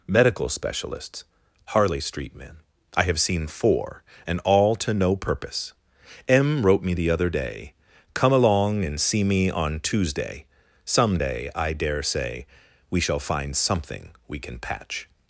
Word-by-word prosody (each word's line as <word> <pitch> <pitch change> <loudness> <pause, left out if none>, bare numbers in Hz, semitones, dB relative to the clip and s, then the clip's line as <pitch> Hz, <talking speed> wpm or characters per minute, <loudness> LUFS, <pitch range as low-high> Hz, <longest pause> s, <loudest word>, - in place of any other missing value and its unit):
Medical - - +4
specialists - - -6 0.4
Harley - - +2
Street - - -7
men 80 - -18 0.4
I 90 - +5
have 90 -3 -1
seen 85 -2 +1
four 75 - -1 0.2
and 85 +2 -2
all 100 +3 +5
to 110 +4 -2
no 95 -2 +2
purpose. 100 +1 -5 0.5
M 135 +1 +4
wrote 95 +1 +5
me 90 - -1
the 85 -1 0
other 90 +2 +1
day, - - -6 0.4
"Come 130 +1 +4
along 105 -5 +4
and 75 -2 -5
see 105 -2 +2
me 95 -1 +2
on 80 -3 -3
Tuesday; 90 -4 -3 0.4
some 110 -8 +3
day 65 -6 -3
I 80 -1 -2
dare 75 -1 -3
say 60 -1 -3 0.4
we 90 - 0
shall 75 -3 0
find 70 -3 -4
something - - -1 0.2
we - - -8
can - - -12
patch." - - -8
90 Hz, 155 wpm, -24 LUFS, 80-100 Hz, 0.5 s, I